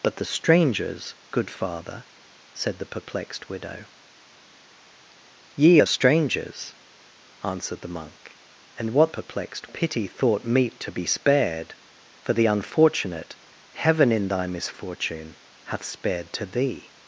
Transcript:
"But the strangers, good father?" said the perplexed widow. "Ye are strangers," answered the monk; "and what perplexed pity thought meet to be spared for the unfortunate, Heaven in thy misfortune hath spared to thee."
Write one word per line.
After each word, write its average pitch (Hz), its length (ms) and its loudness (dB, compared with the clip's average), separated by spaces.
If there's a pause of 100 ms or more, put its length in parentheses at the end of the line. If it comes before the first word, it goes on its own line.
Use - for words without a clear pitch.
"But 110 120 0
the 101 100 -4
strangers, 101 880 0 (140)
good 110 220 -2
father?" 87 540 -8 (500)
said 92 240 -4
the 95 80 -8
perplexed - 640 -10
widow. 90 360 -10 (1700)
"Ye 160 260 8
are 113 100 10
strangers," - 920 0 (680)
answered 92 380 -6
the 87 160 -10
monk; - 400 -14 (420)
"and 113 140 -4
what 151 220 4
perplexed - 640 -8
pity 117 420 -4
thought 113 380 0
meet 120 340 0
to - 120 -10
be 90 140 -6
spared 90 680 0 (480)
for - 100 -2
the 113 140 4
unfortunate, 104 920 2 (360)
Heaven 156 420 4
in 101 160 0
thy 92 160 0
misfortune 85 920 -8 (280)
hath - 200 -8
spared 87 500 -4
to 107 120 -6
thee." 110 480 -4 (140)